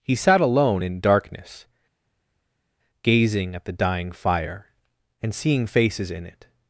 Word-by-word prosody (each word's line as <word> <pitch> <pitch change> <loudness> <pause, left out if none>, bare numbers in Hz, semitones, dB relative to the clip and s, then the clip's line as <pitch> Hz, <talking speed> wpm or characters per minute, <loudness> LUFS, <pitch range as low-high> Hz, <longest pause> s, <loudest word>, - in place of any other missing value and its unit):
He 130 - 0
sat 190 +10 +5
alone 125 - +2
in 90 0 -6
darkness, 100 +1 -1 1.4
gazing 110 -6 +2
at 90 - -13
the - - -8
dying 90 -1 -3
fire, 85 -2 -4 0.5
and 110 -1 -5
seeing 135 -2 -1
faces 105 -4 0
in 85 0 -10
it. - - -21
100 Hz, 135 wpm, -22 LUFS, 90-115 Hz, 1.4 s, sat